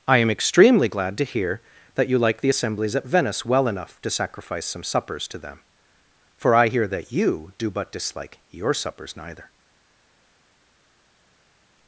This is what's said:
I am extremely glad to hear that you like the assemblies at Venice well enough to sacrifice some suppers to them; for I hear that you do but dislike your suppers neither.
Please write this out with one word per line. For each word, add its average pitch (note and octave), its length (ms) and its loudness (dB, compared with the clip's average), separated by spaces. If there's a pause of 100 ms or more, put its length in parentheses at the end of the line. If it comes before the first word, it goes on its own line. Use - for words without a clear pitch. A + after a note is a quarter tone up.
I C3+ 100 6
am A2+ 140 4
extremely F3 580 6
glad G2 300 -4
to C#3+ 40 0
hear G2 380 -2 (340)
that B2 140 0
you B2+ 80 4
like A2+ 240 2
the C3+ 100 2
assemblies A2 480 -2
at C#3 100 -2
Venice C3 380 0
well B2+ 240 2
enough F#2+ 340 -6
to A2+ 100 -4
sacrifice F#2 540 -6
some - 180 -10
suppers - 460 -4
to F2 100 -12
them; C#2+ 240 -16 (720)
for A#2+ 180 2
I A#2 140 6
hear A2+ 200 0
that F#2 280 -6
you G2 440 -2
do A2+ 120 -2
but F#2+ 240 -6
dislike - 440 -10 (120)
your G2+ 240 -4
suppers - 420 -8
neither. D#2+ 360 -16 (2250)